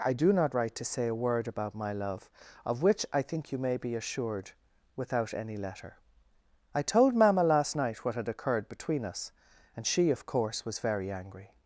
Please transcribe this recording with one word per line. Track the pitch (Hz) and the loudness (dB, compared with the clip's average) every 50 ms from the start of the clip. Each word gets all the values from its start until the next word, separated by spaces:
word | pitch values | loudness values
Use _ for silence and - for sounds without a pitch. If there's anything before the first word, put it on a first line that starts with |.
| - | 0
I | 131 131 | 0 0
do | 120 151 185 202 | 4 4 4 6
not | 185 160 143 - | 4 2 2 2
write | 123 117 113 _ | 0 0 0 _
to | - 131 | -6 -8
say | - - 135 120 | -6 -2 -2 0
a | 117 113 | 0 0
word | 113 123 123 120 117 113 | 0 0 2 2 0 0
about | 117 - - 107 104 - | -2 -4 -4 -4 -4 -4
my | 107 107 104 104 | -4 -4 -4 -2
love, | 101 101 101 95 92 - - _ - - - - - - | -2 -2 -4 -4 -6 -8 -18 _ -20 -20 -20 -20 -8 -4
of | - 120 123 | -4 -2 2
which | 156 196 214 - - - - | 4 2 2 2 -2 -2 -2
I | 143 | -2
think | 131 - 165 160 147 - | -2 -2 -6 -6 -4 -6
you | 139 | -6
may | 127 131 127 127 | -4 -2 -2 -2
be | 123 - 120 117 | -2 -2 -4 -4
assured | 113 110 - - 135 120 113 107 98 95 - - _ _ _ _ _ _ _ _ | -4 -6 -6 -4 -4 -4 -2 -4 -6 -8 -10 -20 _ _ _ _ _ _ _ _
without | - 131 - 135 120 113 - - | -8 -4 0 0 0 0 0 -4
any | 95 113 110 107 | -6 -6 -6 -6
letter. | 104 98 95 95 - - - - _ _ _ _ - _ _ _ _ _ _ _ _ _ _ - | -6 -6 -6 -8 -10 -14 -16 -18 _ _ _ _ -20 _ _ _ _ _ _ _ _ _ _ -4
I | 147 | -2
told | 143 - - 226 262 269 240 | -2 2 6 6 6 6 6
mamma | 226 220 208 196 190 175 | 6 6 6 6 6 4
last | 165 156 147 147 - - | 6 6 4 4 2 -2
night | 151 135 117 110 - - | -2 -2 -2 -4 -4 -4
what | 123 107 | -4 -2
had | 120 107 113 | -2 -4 -4
occurred | 110 - - 135 123 110 104 _ | -6 -4 -2 0 0 0 -2 _
between | - - - - 160 143 113 | -12 -8 -4 -2 -2 -2 -2
us, | 92 - - - - _ _ _ _ _ _ _ _ _ | -6 -6 -8 -12 -12 _ _ _ _ _ _ _ _ _
and | - 117 | -6 -4
she | - - 175 175 160 | -2 2 2 4 4
of | 131 - - | 2 0 -2
course | - - 127 110 107 117 - - | -2 0 0 0 0 -2 -6 -8
was | 117 107 - | -8 -8 -4
very | - 117 107 101 95 98 | -2 -2 0 0 -2 -4
angry. | 98 92 92 98 95 92 95 - _ _ _ | -6 -8 -10 -12 -14 -16 -18 -20 _ _ _